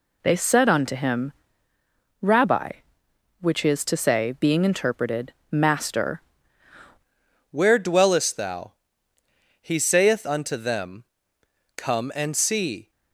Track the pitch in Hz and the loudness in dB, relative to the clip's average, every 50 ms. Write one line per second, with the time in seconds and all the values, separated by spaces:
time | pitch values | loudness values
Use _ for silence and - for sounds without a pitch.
0 | _ _ _ _ - - 170 175 - - - 240 262 240 170 147 135 - 131 127 | _ _ _ _ 0 0 0 0 2 2 4 4 6 4 4 2 0 -2 -4 -4
1 | 143 131 120 120 127 139 _ _ _ _ _ _ _ _ _ _ _ _ _ _ | -2 -2 -2 -2 -4 -8 _ _ _ _ _ _ _ _ _ _ _ _ _ _
2 | _ _ _ _ - 190 220 233 269 196 127 82 - - - _ _ _ _ _ | _ _ _ _ 0 2 4 4 4 2 0 -2 -2 -8 -14 _ _ _ _ _
3 | _ _ _ _ _ _ _ _ 175 170 156 - - 151 147 143 - - 170 156 | _ _ _ _ _ _ _ _ -2 -2 -2 0 0 0 0 0 -2 -4 -4 0
4 | - 143 120 113 113 117 131 _ - 147 151 165 180 196 185 - - 127 123 - | 0 0 2 2 0 -4 -2 _ 2 2 2 2 2 0 0 0 -2 -4 -2 -2
5 | 120 117 117 117 123 - _ _ _ _ - 151 156 151 151 147 - - - 117 | -4 -4 -4 -6 -6 -10 _ _ _ _ -2 2 2 2 2 0 -4 -6 -4 -4
6 | 98 67 165 - _ _ _ _ _ _ _ _ _ _ - - - - _ _ | -4 -4 -6 -8 _ _ _ _ _ _ _ _ _ _ -20 -20 -20 -20 _ _
7 | _ _ _ _ _ _ _ _ _ _ - 135 180 208 233 233 180 185 170 180 | _ _ _ _ _ _ _ _ _ _ -4 0 4 4 4 4 2 2 4 4
8 | 190 196 185 156 - - - - 104 95 90 87 90 107 _ _ _ _ _ _ | 4 6 4 2 0 -2 -6 -6 -8 -6 -8 -10 -12 -16 _ _ _ _ _ _
9 | _ _ _ _ _ _ _ _ _ _ _ _ _ - 165 156 - - - 175 | _ _ _ _ _ _ _ _ _ _ _ _ _ -6 -4 -2 0 2 2 4
10 | 190 208 220 208 - 143 147 151 143 - 147 117 113 123 117 104 92 90 92 107 | 4 4 2 2 -2 -6 -4 -4 -4 -6 -8 -6 -4 -4 -4 -4 -6 -10 -14 -20
11 | _ _ _ _ _ _ _ _ _ _ _ _ _ _ _ - - - 120 113 | _ _ _ _ _ _ _ _ _ _ _ _ _ _ _ -8 -4 -2 -2 -2
12 | 117 139 - 147 147 151 147 - - - 220 214 190 147 107 90 - _ _ _ | -2 -6 -6 -6 -6 -4 -2 -2 -2 0 -2 -2 -2 -4 -6 -8 -12 _ _ _
13 | _ _ | _ _